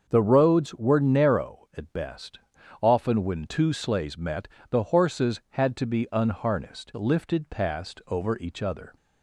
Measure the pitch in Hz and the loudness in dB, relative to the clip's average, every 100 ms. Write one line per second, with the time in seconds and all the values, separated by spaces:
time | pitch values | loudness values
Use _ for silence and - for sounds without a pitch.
0 | _ 117 104 135 165 165 147 - 113 147 | _ 2 6 6 6 4 0 -4 2 2
1 | 139 135 147 110 62 - _ - 76 85 | 4 4 4 2 -2 -14 _ -16 -10 -8
2 | 71 64 - - _ _ - - 110 120 | -8 -10 -20 -20 _ _ -20 0 2 2
3 | - 113 92 85 78 - 160 143 - 101 | 2 0 0 -4 -6 -2 -2 -2 -2 -4
4 | 76 82 85 76 - - - 120 104 170 | -4 -6 -6 -6 -10 -20 -2 -2 2 2
5 | 180 - 123 110 _ - 135 120 123 117 | 2 0 -2 -2 _ -2 -2 -2 -4 -2
6 | 120 110 113 101 120 95 - - - 110 | -2 -2 -2 -2 -4 -4 -6 -18 -16 -6
7 | 107 160 - 165 151 - 92 78 98 - | -2 -2 -2 -6 -6 -4 -4 -4 -10 -18
8 | - 90 101 113 87 - 101 82 - _ | -6 -4 -4 -4 -8 -6 -6 -6 -14 _
9 | _ _ | _ _